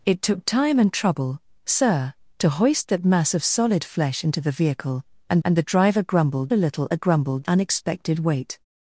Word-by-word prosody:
It 190 -2 0
took 200 -4 -1
time 275 +3 +2
and 205 -4 +4
trouble, 145 -10 -2 0.2
Sir, 155 - +1 0.3
to 175 - +3
hoist 245 - +1
that 190 -3 -1
mass 180 -3 +3
of 170 - -2
solid 230 -5 +2
flesh 145 -5 -3
into 160 0 -1
the 150 0 -2
vehicle, 135 -3 -3 0.2
and 175 -1 +3
and 175 -1 +2
the 165 - +3
driver 195 +6 +2
grumbled 145 -7 0
a - - +3
little 150 -8 -1
at 165 0 -3
grumbled 145 -6 -1
unexpected 175 -2 -1
weight. 150 -6 -3
170 Hz, 185 wpm, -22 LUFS, 145-195 Hz, 0.3 s, and